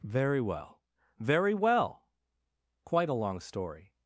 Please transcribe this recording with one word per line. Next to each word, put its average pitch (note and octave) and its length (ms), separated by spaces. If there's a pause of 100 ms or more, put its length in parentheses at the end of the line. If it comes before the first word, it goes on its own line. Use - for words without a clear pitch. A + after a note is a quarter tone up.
'Very C3+ 380
well: F2+ 400 (380)
very E3 340
well! G#3+ 520 (800)
Quite E3+ 240
a C#3 40
long G2+ 260
story. F2 540 (120)